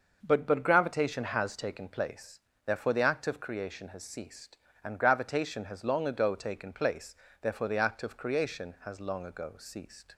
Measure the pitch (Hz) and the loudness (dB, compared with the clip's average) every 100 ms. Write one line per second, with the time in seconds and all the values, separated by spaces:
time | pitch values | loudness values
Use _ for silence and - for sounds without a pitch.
0 | _ _ - 147 - 143 127 170 170 - | _ _ 2 4 6 2 8 6 6 0
1 | 143 127 113 117 101 - 107 - 92 - | 0 0 0 2 0 -2 -6 -6 -10 -2
2 | 82 - - - _ _ - 104 131 120 | -2 -4 -18 -20 _ _ -2 0 2 4
3 | 127 156 - - - 107 95 - 98 98 | 4 2 -4 -4 -6 -6 -6 -8 -12 -12
4 | - - 95 - - - _ _ 104 104 | -10 -10 -12 -14 -20 -20 _ _ -10 4
5 | 127 127 120 147 156 - 92 95 117 143 | 6 6 2 -2 -2 -6 -8 -4 0 0
6 | 156 120 107 95 110 95 98 - 139 78 | 0 2 2 2 -6 -6 -10 0 0 0
7 | - - - - 110 - 107 104 110 - | -10 -20 -20 -4 -4 -2 -2 2 2 0
8 | 113 - 123 143 147 - 90 87 104 98 | -10 -6 -2 0 0 -4 -10 -10 -12 -8
9 | 98 95 87 87 80 - - 104 87 - | -6 -4 -6 -8 -10 -10 -12 -12 -12 -18
10 | - | -20